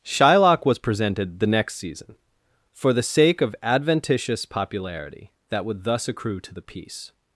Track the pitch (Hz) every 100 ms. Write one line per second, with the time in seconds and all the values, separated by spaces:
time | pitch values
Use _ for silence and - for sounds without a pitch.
0 | - - 139 190 185 165 139 120 - 104
1 | 107 98 98 87 107 110 107 - 90 73
2 | - - _ _ _ _ _ - 135 123
3 | 117 - 156 170 123 - 117 131 147 160
4 | - 127 - 113 - 107 95 101 92 82
5 | 73 - - _ _ 107 101 101 104 117
6 | - 110 117 95 - - - - - -
7 | - _ _